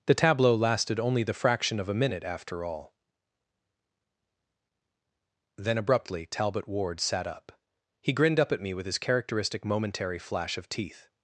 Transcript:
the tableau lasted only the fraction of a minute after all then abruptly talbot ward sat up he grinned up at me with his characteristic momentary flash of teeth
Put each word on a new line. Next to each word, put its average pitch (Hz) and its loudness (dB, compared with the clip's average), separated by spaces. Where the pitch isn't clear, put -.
the 143 8
tableau 131 6
lasted 113 2
only 120 2
the 107 -2
fraction 117 0
of 92 -2
a 104 -2
minute 104 0
after 87 -6
all 78 -8
then 113 0
abruptly 101 0
talbot 104 -2
ward 95 -4
sat 90 -2
up - -12
he 139 -2
grinned 156 4
up 143 2
at 95 0
me 98 -4
with 92 -6
his 92 -4
characteristic 113 -2
momentary 104 -2
flash 87 -6
of 90 -12
teeth - -8